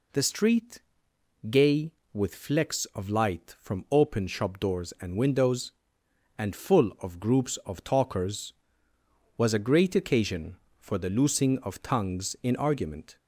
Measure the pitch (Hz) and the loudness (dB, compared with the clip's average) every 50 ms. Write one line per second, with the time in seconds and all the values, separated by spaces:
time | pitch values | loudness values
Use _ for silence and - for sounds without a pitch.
0 | _ _ - 143 131 - - - 202 226 233 233 - _ - - _ _ _ _ | _ _ -2 0 0 0 0 2 2 4 4 2 0 _ -20 -20 _ _ _ _
1 | _ _ _ _ _ _ _ _ - 110 113 135 143 147 143 151 156 160 _ _ | _ _ _ _ _ _ _ _ -10 2 6 6 6 6 4 2 -2 -6 _ _
2 | _ _ - 104 101 95 - - - - 143 160 151 - - - - - _ 113 | _ _ -2 -2 -2 -2 -2 -10 -4 0 0 0 0 0 -4 -8 -8 -8 _ -10
3 | 98 98 104 110 113 104 90 85 _ - - _ _ - 107 95 - _ 143 147 | -6 -2 0 2 2 0 0 -4 _ -20 -20 _ _ -6 -6 -6 -4 _ 4 4
4 | 151 147 - 110 95 92 - - 110 95 95 - - 98 92 90 87 - - _ | 4 4 0 -6 -4 -4 -4 -4 -4 -4 -4 -4 -2 -2 -2 -2 -6 -10 -12 _
5 | 95 90 90 101 127 143 135 135 131 127 127 123 - - _ _ _ _ _ _ | -10 -6 -2 0 0 0 2 2 2 2 2 -2 -6 -12 _ _ _ _ _ _
6 | _ _ _ _ _ _ _ - 107 101 92 - - - 190 175 127 95 - _ | _ _ _ _ _ _ _ -6 -6 -6 -6 -8 2 4 6 6 6 4 -2 _
7 | - 95 87 87 95 110 127 135 123 - - - - - 95 - _ - 139 135 | -12 -12 -10 -6 0 2 2 2 0 -2 -8 -10 -8 -10 -10 -10 _ 0 0 0
8 | 127 131 - 98 90 101 107 - - - _ _ _ _ _ _ _ _ _ _ | 0 0 -2 -4 -2 -2 -4 -8 -12 -16 _ _ _ _ _ _ _ _ _ _
9 | _ _ _ _ _ _ _ - 117 113 110 104 101 120 139 165 190 185 - 196 | _ _ _ _ _ _ _ 0 0 2 2 0 2 4 4 4 4 4 0 -2
10 | - - 139 120 107 - 95 85 78 82 92 _ _ _ _ _ _ - - 92 | 0 2 0 2 2 0 -4 -6 -8 -10 -14 _ _ _ _ _ _ -6 -6 -4
11 | 87 90 98 120 143 147 - - 139 131 131 131 - - - - - - 139 120 | -4 -2 0 2 2 2 2 2 2 2 2 0 -4 -8 -10 -10 -4 -2 -2 -2
12 | 101 92 90 92 98 - - _ - 127 123 - 139 151 151 - 87 78 76 78 | 0 -2 -4 -6 -6 -8 -10 _ -2 -2 -2 0 0 -2 -2 -2 -4 -8 -8 -12
13 | - - - _ _ | -16 -18 -20 _ _